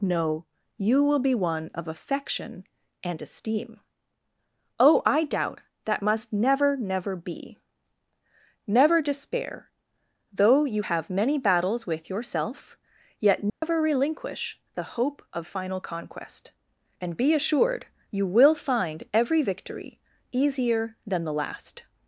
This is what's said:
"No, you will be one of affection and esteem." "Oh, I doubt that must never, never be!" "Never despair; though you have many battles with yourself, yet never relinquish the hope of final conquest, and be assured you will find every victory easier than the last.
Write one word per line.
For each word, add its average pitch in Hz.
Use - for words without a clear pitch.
"No, 170
you 247
will 294
be 262
one 165
of 165
affection 185
and 175
esteem." -
"Oh, 285
I 285
doubt 165
that 214
must 214
never, 269
never 190
be!" -
"Never 294
despair; -
though 240
you 214
have 175
many 220
battles 202
with 160
yourself, 190
yet -
never 320
relinquish 302
the 165
hope 277
of 170
final 185
conquest, -
and 170
be 277
assured -
you 202
will 233
find 190
every 240
victory -
easier 240
than 180
the 156
last. -